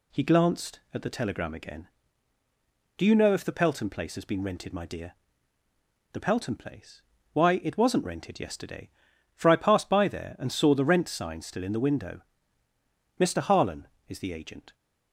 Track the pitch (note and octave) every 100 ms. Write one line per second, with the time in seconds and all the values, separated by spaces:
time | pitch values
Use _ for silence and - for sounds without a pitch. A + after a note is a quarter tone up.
0 | _ - C#3 E3+ E3+ - - - _ A#2
1 | A#2+ - A2 F#2+ E2 D#2 - D2+ E2 _
2 | _ _ _ _ _ _ _ _ _ -
3 | G3 A3 G#3+ F#3+ - - E3+ - G#2 -
4 | F2 - - G2 G2 F2+ - F2+ E2+ E2+
5 | E2+ _ _ _ _ _ _ _ _ _
6 | _ - - A#3 - A2+ - C2+ - -
7 | _ _ _ - F3 F3+ D#3 E3+ B3 E3
8 | F2+ E2+ - - - - - - - _
9 | _ _ _ _ E3 D#3+ - G#3+ - G3
10 | G3 E2 - - C3 - D3+ C3+ C#3 F3+
11 | D#3 - E2+ D#2+ - - F#2 A2 C#3 C#3+
12 | F2 F2 _ _ _ _ _ _ _ _
13 | _ _ F3+ F3 C#3+ G3 A2+ D2+ - _
14 | _ F#2+ G2 E2 D#2+ - - _ _ _
15 | _